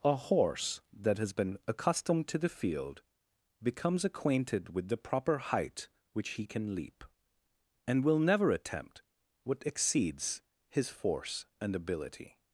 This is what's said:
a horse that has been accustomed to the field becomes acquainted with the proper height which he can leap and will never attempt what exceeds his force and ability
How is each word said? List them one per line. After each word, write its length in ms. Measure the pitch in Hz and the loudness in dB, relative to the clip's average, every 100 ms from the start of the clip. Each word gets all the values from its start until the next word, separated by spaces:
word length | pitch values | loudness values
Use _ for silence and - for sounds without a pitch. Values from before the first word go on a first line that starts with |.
a 120 | 147 | 4
horse 640 | 139 - 185 90 - - - _ | 2 2 4 4 2 -4 -6 _
that 240 | - 107 101 | 0 2 2
has 160 | 107 | 0
been 240 | 98 95 95 - | 0 -2 -2 -4
accustomed 600 | 110 - 165 - 165 156 | 0 2 2 2 0 0
to 100 | 160 | -2
the 120 | 170 | -2
field 520 | - 98 76 69 67 _ _ _ _ _ _ | 0 -2 -2 -6 -10 _ _ _ _ _ _
becomes 420 | 113 - 170 180 | -4 0 0 0
acquainted 640 | 196 - 151 131 127 101 87 | -2 -2 0 2 2 -2 -2
with 180 | 87 90 | -4 -2
the 100 | 117 | -4
proper 400 | - 131 147 147 | 0 -2 0 -2
height 520 | - 110 73 - - _ _ | 0 0 0 -8 -16 _ _
which 160 | 110 - | -6 -6
he 160 | - 104 | -8 -6
can 280 | 117 107 | -4 -2
leap 300 | 92 73 _ - _ _ _ _ _ _ _ - | -4 -6 _ -20 _ _ _ _ _ _ _ 0
and 180 | 131 | 2
will 160 | 139 156 | 4 4
never 300 | 160 202 190 | 4 4 4
attempt 520 | 87 - 80 - - _ _ _ _ | 2 -2 -8 -10 -20 _ _ _ _
what 200 | 123 131 147 | -6 -4 -4
exceeds 760 | - - 156 87 71 - - _ _ _ | -2 0 2 0 -2 -6 -6 _ _ _
his 200 | - 123 | -4 -4
force 560 | - 101 69 - - - _ | -2 0 0 -4 -10 -12 _
and 160 | 104 95 | -4 -2
ability 640 | 87 85 67 - - _ _ | -2 -4 -6 -10 -18 _ _